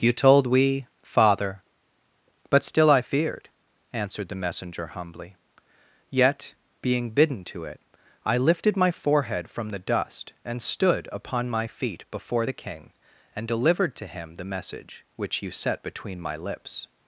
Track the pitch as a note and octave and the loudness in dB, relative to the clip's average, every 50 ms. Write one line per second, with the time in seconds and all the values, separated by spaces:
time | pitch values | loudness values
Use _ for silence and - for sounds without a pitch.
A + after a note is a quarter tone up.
0 | - A#2 A#2 - - C3+ C#3 C#3+ C3 B2 B2 C3 C3+ C#3 C3+ C3+ B2+ _ _ _ | 2 2 2 6 8 8 8 8 6 6 4 4 4 4 0 -2 -6 _ _ _
1 | _ - - B2+ A2 G#2+ G2+ - G2+ G2 F#2+ F#2+ _ _ _ _ _ _ _ _ | _ 0 4 4 6 6 4 2 0 -4 -4 -8 _ _ _ _ _ _ _ _
2 | _ _ _ _ _ _ _ _ _ - - C#3+ - - - D#3 D#3 D#3 C#3+ C3 | _ _ _ _ _ _ _ _ _ 2 2 2 2 2 2 4 6 6 6 4
3 | A#2+ - - C#3 E3 C#3+ - - _ - _ _ _ _ _ _ _ _ - A#2 | 2 0 -2 -2 -2 -2 -6 -8 _ -20 _ _ _ _ _ _ _ _ -6 -6
4 | G#2 G2 - - G2 F2 F#2+ F#2+ F#2 F2+ E2 - F#2 F2 F2 - E2+ D#2+ - F#2+ | -6 -6 -6 -8 -8 -6 -6 -4 -4 -4 -4 -4 -10 -8 -8 -8 -8 -8 -8 -10
5 | F2 E2+ E2+ F2 F2 F2+ F#2+ _ _ _ _ _ _ _ _ _ _ _ _ _ | -10 -10 -12 -14 -14 -14 -16 _ _ _ _ _ _ _ _ _ _ _ _ _
6 | _ _ - B2+ B2+ C3+ C#3 - - - _ _ _ _ _ _ - B2+ B2 B2 | _ _ 2 4 4 4 4 0 -12 -16 _ _ _ _ _ _ -2 0 0 0
7 | A#2+ A#2 A2 C3+ D#3 D3+ C3+ G2+ F2+ - - F2+ E2 D2+ D2+ - _ _ _ _ | -2 0 4 4 4 4 2 -8 -8 -10 -8 -8 -8 -8 -10 -12 _ _ _ _
8 | _ _ _ _ _ G#2+ A#2 B2 C3 D3 E3+ - - G#3+ F#3+ G3 F3+ F3+ E3+ - | _ _ _ _ _ 0 0 4 4 2 2 4 2 0 2 2 2 0 0 0
9 | - D3 D3 D3 C3 G#2+ A2+ F2+ E2 - _ - A2 G#2+ G#2 F#2+ F#2 - A#2+ G#2+ | 0 2 2 2 0 0 -4 -6 -6 -6 _ -8 -6 -6 -8 -8 -2 0 0 0
10 | - - - - - - _ _ _ A#2 A#2+ B2 - - - _ F#3+ F#3+ C3+ F2+ | 0 -4 -8 -16 -16 -18 _ _ _ -8 -6 -4 -4 -6 -2 _ 2 2 2 0
11 | - - - G#2 - - B2+ A#2+ B2 B2 A#2 A2+ A2+ A2+ - - C3+ A#2 F2+ - | -2 -8 -10 -10 -8 -4 -4 -4 -2 -2 -2 -4 -4 -6 -6 -6 -6 -4 -4 -8
12 | - _ - - - - A#2+ A#2 A#2 B2 C3 - - G2+ E2 D#2 - - _ _ | -12 _ -12 -12 -8 -4 -2 -2 -2 -2 -6 -8 -10 -12 -12 -12 -14 -20 _ _
13 | _ _ _ _ _ _ _ A2 A2+ A2+ A#2 A2+ B2 D#3 F3 F3 G3 D3+ - - | _ _ _ _ _ _ _ -8 -4 -2 -2 2 4 2 4 2 0 -2 -2 -8
14 | G#2 F2+ - F2+ E2 D#2+ E2 F2+ F2+ G2 G2 F#2 F2 - - A#1+ - - - - | -12 -10 -10 -12 -12 -12 -10 -10 -8 -6 -6 -6 -6 -6 -10 -10 -12 -16 -20 -20
15 | _ _ _ - G#2 F#2+ - - G2+ F#2 - - - C3 G#2 - - - - - | _ _ _ -8 -6 -6 -4 -6 -6 -6 -6 -4 -2 -2 -2 -2 -6 -10 -10 -8
16 | - G#2 F#2 F2 E2+ D#2 D2+ D#2 E2+ G2 F#2 - _ - - - - _ _ _ | -10 -10 -10 -8 -6 -6 -6 -6 -6 -8 -8 -8 _ -8 -8 -8 -10 _ _ _
17 | _ | _